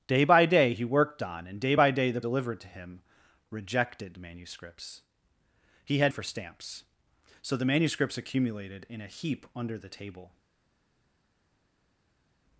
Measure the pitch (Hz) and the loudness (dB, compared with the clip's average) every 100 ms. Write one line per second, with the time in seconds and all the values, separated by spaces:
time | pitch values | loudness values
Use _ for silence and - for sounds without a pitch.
0 | - 131 147 170 170 175 127 113 117 139 | 2 2 8 8 8 6 4 2 0 2
1 | 147 - 95 85 87 101 131 147 143 131 | 2 -2 -10 -8 -10 -4 2 6 6 4
2 | 127 120 117 131 120 107 - 95 90 90 | 0 0 -2 -2 -4 -8 -12 -16 -16 -16
3 | _ _ _ _ _ 107 98 127 120 - | _ _ _ _ _ -12 -2 0 0 -4
4 | 98 85 87 85 87 - 87 - - - | -14 -14 -16 -16 -16 -16 -16 -16 -18 -20
5 | _ _ _ _ _ _ _ _ - 143 | _ _ _ _ _ _ _ _ -2 2
6 | 143 - - 113 85 - - - _ _ | 4 2 -8 -10 -12 -16 -16 -16 _ _
7 | _ _ _ _ - 127 127 147 156 - | _ _ _ _ -6 0 2 4 2 0
8 | 135 - - 131 123 104 98 98 - 117 | -2 -2 -4 0 0 -2 -10 -14 -14 -14
9 | 101 - 165 123 - 127 117 110 95 - | -12 -8 -6 -6 -8 -8 -8 -8 -12 -14
10 | 101 92 90 _ _ _ _ _ _ _ | -14 -14 -20 _ _ _ _ _ _ _
11 | _ _ _ _ _ _ _ _ _ _ | _ _ _ _ _ _ _ _ _ _
12 | _ _ _ _ _ | _ _ _ _ _